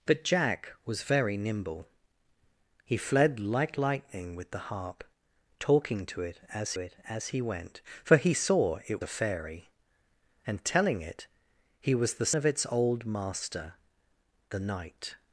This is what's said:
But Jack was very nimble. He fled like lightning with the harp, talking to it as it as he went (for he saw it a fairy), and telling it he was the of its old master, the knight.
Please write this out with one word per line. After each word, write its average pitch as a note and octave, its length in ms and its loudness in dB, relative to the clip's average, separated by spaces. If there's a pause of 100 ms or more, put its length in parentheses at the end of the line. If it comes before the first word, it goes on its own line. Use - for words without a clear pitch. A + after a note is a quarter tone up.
But - 180 2
Jack D3 480 2 (140)
was A2+ 180 -4
very B2 340 2
nimble. G2 500 -4 (960)
He A#2 140 -2
fled C3+ 420 4
like A2+ 380 -2
lightning C3+ 580 -4
with F2 160 -10
the - 200 -8
harp, F#2 320 -8 (560)
talking C#3+ 480 2
to - 140 -8
it F2 180 -8 (100)
as G#2+ 280 -4
it F2+ 260 -8
as A2 240 -6
he C3+ 140 -4
went F#2 400 -6 (240)
(for E3 120 10
he E3+ 160 2
saw A#2+ 540 2
it - 160 -4
a F#2 60 -8
fairy), E2+ 600 -4 (800)
and G2+ 180 -4
telling E3 380 2
it - 240 -12 (540)
he C#3 120 2
was A#2+ 220 2
the - 200 0
of D3+ 120 2
its - 240 2
old A#2+ 340 2
master, G2 720 -4 (760)
the G2 100 -4
knight. F#2+ 580 -6 (160)